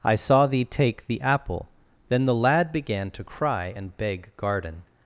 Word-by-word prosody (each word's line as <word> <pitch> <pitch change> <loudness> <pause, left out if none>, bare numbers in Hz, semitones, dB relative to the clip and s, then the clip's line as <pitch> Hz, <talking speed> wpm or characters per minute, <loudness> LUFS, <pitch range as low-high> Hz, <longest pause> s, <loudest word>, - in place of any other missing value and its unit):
I 110 - +4
saw 135 +5 +6
thee 130 -2 0
take 120 -2 0
the 115 -2 -4
apple." 135 - -1 0.4
Then 125 +1 +2
the 125 - +4
lad 145 +8 +3
began 105 -11 -4
to 90 - -12
cry 105 -12 -3
and 95 -2 -13
beg 100 -1 -5
garden. 95 -5 -4
115 Hz, 180 wpm, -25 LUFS, 95-135 Hz, 0.4 s, saw